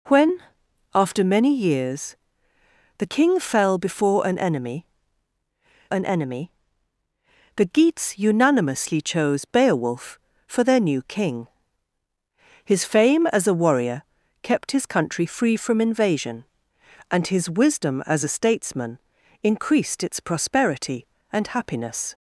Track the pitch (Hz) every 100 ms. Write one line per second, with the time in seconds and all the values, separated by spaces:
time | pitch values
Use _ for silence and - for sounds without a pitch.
0 | - 277 311 359 - _ _ _ _ 190
1 | 190 - 185 202 262 277 185 135 127 139
2 | - - _ _ _ _ _ _ _ -
3 | 202 - 330 370 - 226 196 185 190 -
4 | 202 202 190 180 185 147 120 139 _ _
5 | _ _ _ _ _ _ _ _ _ 196
6 | - 180 135 123 170 _ _ _ _ _
7 | _ _ _ _ _ - 185 - 330 -
8 | - - 214 214 262 269 147 131 - 156
9 | - 165 147 143 - 240 262 139 120 123
10 | - - _ _ _ - 240 262 175 135
11 | - - 190 120 117 _ _ _ _ _
12 | _ _ _ _ _ _ - 190 - 214
13 | 233 311 339 208 196 175 170 131 120 123
14 | _ _ _ _ - 233 - 277 - 185
15 | 156 - 170 - 233 220 - 220 226 220
16 | 208 147 120 117 - _ _ _ _ -
17 | - 180 170 190 170 170 294 - 151 131
18 | - 156 147 - 226 226 - 131 117 120
19 | _ _ _ _ 214 214 - 311 165 -
20 | 180 - - 165 - 262 233 135 - 127
21 | _ _ _ 214 208 247 - 117 117 -
22 | - - _